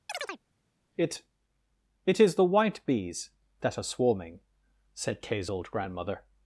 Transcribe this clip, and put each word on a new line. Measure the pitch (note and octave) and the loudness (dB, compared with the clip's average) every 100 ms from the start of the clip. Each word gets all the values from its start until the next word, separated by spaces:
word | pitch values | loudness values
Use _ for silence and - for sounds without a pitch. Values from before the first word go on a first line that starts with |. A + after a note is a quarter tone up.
| - F5 B4 F4 _ _ _ _ _ | -12 -10 -8 -10 _ _ _ _ _
"It | - E3 - _ _ _ _ _ _ _ _ | -2 -2 -2 _ _ _ _ _ _ _ _
it | - F#3+ | 0 6
is | G#3 | 6
the | F3+ | 6
white | F3+ G3 A3 - | 4 4 2 -2
bees | - A#2+ F2+ E2+ - _ _ _ | -2 0 -2 -10 -14 _ _ _
that | C3+ - | -4 -4
are | |
swarming," | G#2+ - B2 G2 E2 E2+ _ _ _ _ _ | -8 2 2 2 -4 -16 _ _ _ _ _
said | - - G#2+ | -8 -6 -6
Kay's | - G#2+ F#2+ | -4 -4 -4
old | F#2+ E2+ | -6 -4
grandmother. | A2 F#2+ F2+ F2+ F#2+ _ _ | -6 -6 -6 -6 -6 _ _